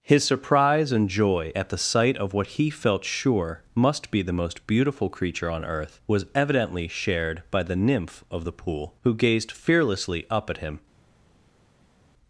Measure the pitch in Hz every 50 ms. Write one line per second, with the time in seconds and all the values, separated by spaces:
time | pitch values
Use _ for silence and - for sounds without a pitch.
0 | _ - 143 143 - - 139 135 - - 151 139 139 143 147 156 156 135 127 110
1 | 107 95 90 104 107 98 92 87 78 80 - 98 92 - - 85 - - - 117
2 | 117 127 131 - 101 95 98 101 98 - - - 151 156 147 - - 120 98 92
3 | - - - - - 139 120 101 85 80 82 - _ _ _ 117 120 139 147 -
4 | - - - 104 90 90 87 87 87 82 - - _ - 104 117 135 147 - -
5 | 104 90 - - 92 87 82 - 87 85 82 80 78 - 80 78 76 - - -
6 | _ - 107 101 104 - - 139 143 143 143 127 110 - 87 87 85 82 - -
7 | - 107 90 85 82 80 80 82 - - - 95 87 85 90 90 98 123 139 110
8 | - - - - - _ - 87 80 82 - - - 90 80 73 73 - _ _
9 | _ 120 113 110 123 117 113 113 113 - - - - - 170 170 156 117 95 90
10 | - - 87 82 - - 113 107 - - 85 - - 78 76 76 _ _ _ _
11 | _ _ _ _ _ _ _ _ _ _ _ _ _ _ _ _ _ _ _ _
12 | _ _ _ _ _